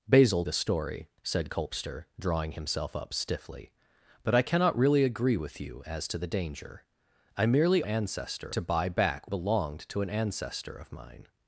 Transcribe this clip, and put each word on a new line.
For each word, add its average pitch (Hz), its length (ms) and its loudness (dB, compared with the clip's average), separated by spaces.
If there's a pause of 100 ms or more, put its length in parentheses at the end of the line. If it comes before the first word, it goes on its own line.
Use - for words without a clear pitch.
"Basil 107 380 8
the 87 100 -2
story," - 560 -2 (140)
said 82 280 -2
Colpster, 76 560 -6 (120)
drawing 80 340 0
himself 76 440 -6
up - 180 -8
stiffly; - 560 -6 (540)
"but 110 100 4
I 123 80 8
cannot 175 340 2
really 139 280 6
agree 120 320 2
with 76 260 -4
you 65 240 -10
as 80 220 -6
to - 100 -4
the 85 100 -2
danger. 85 580 -6 (520)
I 104 80 2
merely 156 400 4
ancestor 104 680 -4
to 107 80 -2
buy 85 260 0
back 87 420 0
belonged 87 600 -2
to 101 120 -2
an 98 80 -2
ancestor 104 680 -4
of - 160 -14
mine." 60 360 -14 (220)